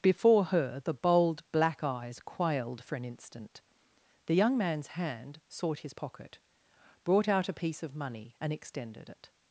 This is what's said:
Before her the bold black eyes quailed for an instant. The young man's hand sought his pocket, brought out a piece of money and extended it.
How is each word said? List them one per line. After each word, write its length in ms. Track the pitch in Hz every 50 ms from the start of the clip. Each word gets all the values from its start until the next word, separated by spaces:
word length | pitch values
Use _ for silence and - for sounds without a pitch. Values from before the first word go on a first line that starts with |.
Before 440 | - 190 175 - - 226 226 208 185
her 360 | 165 190 175 139 123 123 139
the 120 | - - 147
bold 480 | - - 180 175 175 175 170 160 151 _ _
black 320 | - 156 156 160 156 - 156
eyes 360 | 143 127 123 120 120 120 -
quailed 640 | - - - - 175 165 151 135 120 120 127 110
for 140 | - - 147
an 80 | 123 123
instant. 560 | 123 120 117 - - - - 214 - _ - _ _ _ _ _ _ _ _ _ _ _ _ _
The 80 | - 165
young 220 | 180 202 240 269
man's 320 | 247 196 175 156 151 147 -
hand 540 | - 170 180 151 123 113 117 139 147 160 _ _
sought 320 | - - - 165 151 -
his 120 | - 139
pocket, 480 | - - 151 131 - - - - - - _ _ _ _ _ _ _ _ _ - _ _ _
brought 240 | 170 185 208 202 208
out 200 | 202 190 175 -
a 60 |
piece 300 | 165 - 180 165 151 -
of 120 | - 143 135
money 400 | 151 147 131 117 110 107 120 _ _
and 140 | 151 151
extended 560 | 151 147 - - - 143 120 113 107 - 90 -
it. 220 | - _ - - _ _ _ _